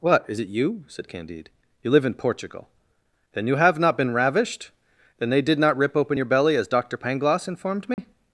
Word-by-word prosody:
"What, 170 +2 +3
is 105 +2 -6
it 115 - -4
you?" 140 - -3
said - - -14
Candide, 85 -3 -14 0.3
"you - - -4
live? 150 -2 +6
in 120 -6 -2
Portugal? - - -6 0.6
then 110 +4 -4
you 140 - +2
have 170 +1 +5
not 165 -1 +3
been 130 -4 0
ravished? 205 - 0 0.5
then 120 - -4
they 140 +2 +3
did 155 +1 +1
not 150 -2 +4
rip 140 +2 0
open 145 -1 +1
your 130 -2 -2
belly 140 +5 +3
as - - -1
Doctor 120 -1 -1
Pangloss 140 +9 -1
informed 190 +4 -6
me?" 250 - -5
140 Hz, 210 wpm, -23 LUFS, 125-165 Hz, 0.6 s, live